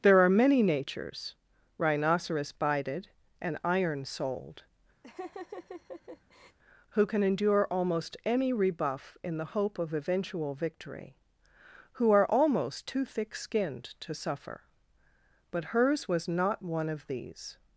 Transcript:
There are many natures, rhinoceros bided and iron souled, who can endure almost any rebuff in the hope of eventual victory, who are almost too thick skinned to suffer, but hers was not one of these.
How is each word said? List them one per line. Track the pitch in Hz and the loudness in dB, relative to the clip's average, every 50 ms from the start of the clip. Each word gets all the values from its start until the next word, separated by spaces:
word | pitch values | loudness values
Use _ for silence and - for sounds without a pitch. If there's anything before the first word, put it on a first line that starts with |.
| - | 8
There | 202 196 185 | 8 8 10
are | 185 180 | 8 8
many | 190 208 247 277 285 262 214 | 6 6 6 6 6 6 4
natures, | 185 151 135 139 - - - - 71 - - - - - _ _ _ _ _ _ _ _ | 4 2 0 -2 -6 -8 -8 -10 -10 -12 -12 -16 -16 -18 _ _ _ _ _ _ _ _
rhinoceros | - 175 156 151 147 151 156 165 175 - - 170 147 143 - - | 0 0 2 2 2 4 2 2 2 0 -4 -4 -4 -4 -6 -4
bided | _ 156 147 147 143 139 139 135 175 196 _ _ _ _ _ _ _ | _ 0 2 2 0 -2 -4 -6 -8 -10 _ _ _ _ _ _ _
and | - 175 156 - - | -6 -6 -6 -2 0
iron | 170 180 190 185 165 151 139 135 | 0 2 2 2 0 -2 -4 -6
souled, | - - - 151 135 127 82 69 71 - - - _ _ _ _ _ _ _ - 240 - - 370 349 _ 381 359 _ 415 370 - _ 370 330 _ _ 370 330 _ - - _ _ _ _ - - - _ _ _ _ - _ _ _ | -8 -6 -4 -4 -4 -4 -6 -8 -12 -16 -18 -20 _ _ _ _ _ _ _ -20 -18 -14 -12 -12 -12 _ -14 -14 _ -14 -16 -14 _ -16 -18 _ _ -18 -18 _ -18 -20 _ _ _ _ -20 -20 -20 _ _ _ _ -20 _ _ _
who | - 214 208 | 2 2 2
can | 202 - 202 | 2 2 0
endure | 202 196 196 175 208 208 202 202 202 - | 2 2 2 2 2 2 4 4 2 2
almost | 180 185 180 180 170 165 156 - - - _ | 0 -2 0 0 0 -2 -2 -6 -14 -6 _
any | 214 240 254 269 254 254 | -2 0 0 0 0 0
rebuff | 214 190 190 170 170 160 139 131 135 - - - - | 0 0 0 0 -2 -4 -4 -4 -6 -12 -20 -20 -10
in | - 175 160 | -8 -6 -4
the | 156 156 151 | -4 -6 -4
hope | - 214 202 208 _ | -2 -2 -2 -2 _
of | - 170 151 | -6 -6 -4
eventual | 160 151 143 - 180 190 185 - - 170 156 143 139 | -4 -4 -2 -2 -2 -2 -4 -4 -6 -6 -4 -4 -4
victory, | 139 170 160 _ _ - - - - - - - _ _ _ _ _ _ _ _ _ - - - - - _ _ | -4 -6 -6 _ _ -16 -14 -14 -14 -14 -16 -20 _ _ _ _ _ _ _ _ _ -20 -20 -20 -20 -20 _ _
who | - 240 220 | 0 4 6
are | 208 202 196 | 6 6 6
almost | - - 247 302 311 247 170 127 127 - - - | 4 4 4 4 4 4 2 0 -2 -6 -10 -14
too | - - 269 269 | -6 -4 -4 -4
thick | - - 226 214 208 - | -4 -6 -8 -8 -6 -10
skinned | - - - - 214 196 156 131 123 123 - - _ | -14 -12 -4 -2 -2 -2 -2 -6 -10 -12 -16 -16 _
to | - - 156 | -10 -10 -10
suffer, | - - 165 143 135 - - - - _ _ _ _ _ _ _ _ _ _ _ _ _ _ _ _ _ _ | -6 -6 -6 -6 -6 -8 -14 -16 -16 _ _ _ _ _ _ _ _ _ _ _ _ _ _ _ _ _ _
but | - 175 156 | -6 -6 -6
hers | - - 233 247 269 302 285 - | 0 2 2 4 4 2 -2 -2
was | - 180 165 - | -2 -2 -2 -2
not | - 170 175 180 196 220 - | -2 -2 0 0 -2 -2 -4
one | - 170 165 160 156 | -6 -6 -4 -2 -2
of | 156 156 151 - | -4 -6 -8 -6
these. | - 135 120 - 92 - - - - - _ _ _ _ | -8 -8 -8 -8 -10 -14 -14 -16 -16 -18 _ _ _ _